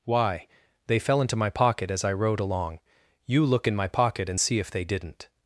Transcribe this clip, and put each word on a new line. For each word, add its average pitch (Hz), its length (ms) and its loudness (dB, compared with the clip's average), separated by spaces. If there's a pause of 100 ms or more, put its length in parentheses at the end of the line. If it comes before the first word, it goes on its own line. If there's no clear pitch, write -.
'Why, 113 420 0 (400)
they 113 120 4
fell 139 220 2
into 123 140 0
my 110 140 0
pocket 113 420 0
as 95 120 -2
I 98 100 0
rode 107 260 0
along. 92 400 -4 (460)
You 143 200 2
look 127 240 2
in 107 80 2
my 98 120 0
pocket 113 420 0
and 90 120 -2
see 113 200 0
if 98 120 -4
they 92 140 -2
didn't. 87 440 -6 (160)